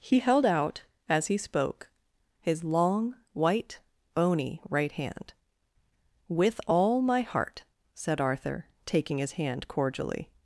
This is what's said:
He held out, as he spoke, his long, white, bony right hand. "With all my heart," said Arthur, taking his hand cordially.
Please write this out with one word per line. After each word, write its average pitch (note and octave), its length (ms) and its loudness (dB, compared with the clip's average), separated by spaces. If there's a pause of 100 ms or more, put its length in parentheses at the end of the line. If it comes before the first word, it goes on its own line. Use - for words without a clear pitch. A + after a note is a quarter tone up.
He - 160 4
held C4 280 4
out, D#3 340 0 (260)
as D#3 200 2
he G3 100 0
spoke, - 540 -4 (480)
his E3 240 -2
long, F3+ 520 0 (180)
white, E3+ 460 0 (360)
bony D#3+ 520 0
right D3 240 -2
hand. - 420 -8 (920)
"With F3+ 380 0
all G3+ 360 4
my B3+ 200 2
heart," - 420 -4 (300)
said D#3 260 -4
Arthur, C3+ 460 -2 (220)
taking D3 320 0
his C#3 140 -4
hand C#3+ 340 -4
cordially. - 640 -4 (140)